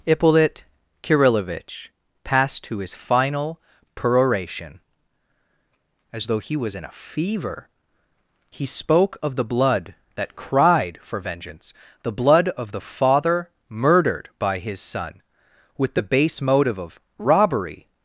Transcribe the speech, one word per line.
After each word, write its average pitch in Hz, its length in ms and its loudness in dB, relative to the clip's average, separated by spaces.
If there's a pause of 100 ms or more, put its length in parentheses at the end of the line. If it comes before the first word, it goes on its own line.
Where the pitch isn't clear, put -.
Ippolit 156 580 2 (400)
Kirillovitch 110 840 0 (340)
passed 135 420 -2
to 110 140 -6
his 95 160 -8
final 143 640 -2 (360)
peroration. 107 840 0 (1300)
As 113 140 -6
though 110 120 0
he 147 180 -6
was 110 180 -4
in 87 100 -10
a - 60 -14
fever, 160 800 -6 (800)
he - 160 -8
spoke 175 580 0
of 139 120 -4
the 123 100 -2
blood 117 500 0 (200)
that - 200 -8
cried 135 680 2
for - 160 -8
vengeance, 85 540 -10 (300)
the 120 80 -2
blood 147 380 4
of 113 220 -8
the 101 100 -8
father 160 680 0 (200)
murdered 127 600 2 (100)
by 95 200 -2
his 95 220 -6
son, 85 420 -8 (540)
with 135 160 -2
the - 100 0
base 139 380 0
motive 131 380 2
of 85 200 -12 (180)
robbery! 147 680 0 (180)